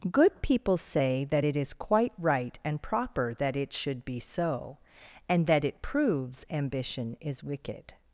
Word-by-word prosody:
Good 305 - +6
people 230 -9 +3
say 135 -4 0
that 150 -1 +3
it 150 0 +2
is 140 -1 -1
quite 220 +2 +2
right 140 -8 +1
and 150 0 -3
proper 145 - -1
that 140 0 0
it 140 -1 -3
should 135 -4 -2
be 125 -2 -6
so, 145 -4 -3 0.5
and 175 -1 +4
that 150 -3 +5
it 140 - -3
proves 145 - 0
ambition 130 -5 -3
is 145 -5 -7
wicked. 140 -1 -9
145 Hz, 160 wpm, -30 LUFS, 130-170 Hz, 0.5 s, Good